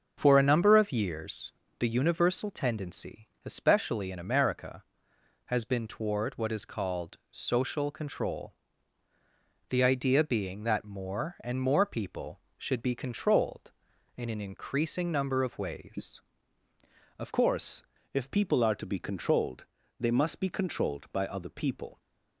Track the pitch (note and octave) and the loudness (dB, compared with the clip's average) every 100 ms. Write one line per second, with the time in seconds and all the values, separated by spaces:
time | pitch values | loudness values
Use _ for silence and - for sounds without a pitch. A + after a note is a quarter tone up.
0 | _ - C#3+ C#3 C#3 D3+ G3+ G#3+ G3+ A#2 | _ 2 6 8 6 4 8 6 6 0
1 | F#2+ D#2 E2+ - - _ _ _ A#2 A#2 | 0 -2 -6 -6 -8 _ _ _ 0 2
2 | D3+ E3 E3+ - G#3 - C3 A2 F#2 - | 0 2 0 0 -6 -2 -2 -2 -4 -4
3 | - - - _ - - - G#3 - A2+ | -4 -10 -20 _ -8 0 4 4 2 -2
4 | F#2+ F2+ F2+ C3+ B2 F2 - - _ _ | -2 -6 -2 2 2 -2 -10 -14 _ _
5 | _ _ _ _ - B2+ - A#2+ A2+ - | _ _ _ _ -4 -4 0 -2 -4 -4
6 | G#2+ G#2 A2+ - A2 A2 - - F#2+ F2+ | -2 0 -2 -2 -2 -2 -4 -4 -2 -2
7 | E2+ - _ - - B2 C3 - C#3+ - | -6 -12 _ -10 -2 0 0 -2 -4 -4
8 | D3 - G#2+ D#2+ F2 _ _ _ _ _ | -10 -4 -4 -4 -8 _ _ _ _ _
9 | _ _ _ _ _ _ _ B2+ B2+ C3 | _ _ _ _ _ _ _ 2 2 2
10 | C3 C3+ D#3 A2+ F#2+ F#2+ A2 G#2+ G#2 G2 | 2 2 2 -2 -2 -4 -2 -2 -2 -8
11 | F#2+ G2+ D#3 - - B2+ C3 D3 G3+ A#2+ | -4 -4 -6 -6 -4 -2 2 2 2 -2
12 | F#2+ E2 D2 - _ _ - B2 B2 A#2+ | -4 -6 -8 -12 _ _ -4 -2 -2 -2
13 | C3 A#2 G#3 G3 E2 - - _ _ _ | -6 -2 4 4 2 -4 -20 _ _ _
14 | _ - A#2 A2 G2 F#2+ - C#3 D#3 - | _ -8 -6 -4 -6 -10 -4 -2 0 -2
15 | F3 D#3 C#3 C3 B2+ - A#2+ C#2+ - - | 0 0 0 0 0 -2 -4 -6 -10 -10
16 | - - _ _ _ _ _ _ _ _ | -10 -12 _ _ _ _ _ _ _ _
17 | _ - A#2 - A#3 F2+ - - _ _ | _ -12 -4 2 2 2 -4 -10 _ _
18 | _ C3+ C3 G3+ G3 C3+ A2+ G#2+ F#2 F#2+ | _ -4 0 0 2 4 4 2 -2 -4
19 | - G2 - D3 D2+ B1+ - _ _ _ | -4 -4 0 2 0 -6 -20 _ _ _
20 | A#2 A#2+ D#3 - F#3+ - F#3 - E2+ C#2+ | 0 2 0 0 -4 -2 -4 0 -2 -2
21 | - G2 F#2+ F#2+ E2+ - D3 - B1+ - | -6 -4 -2 -4 -8 -4 -4 -4 -12 -14
22 | _ _ _ _ | _ _ _ _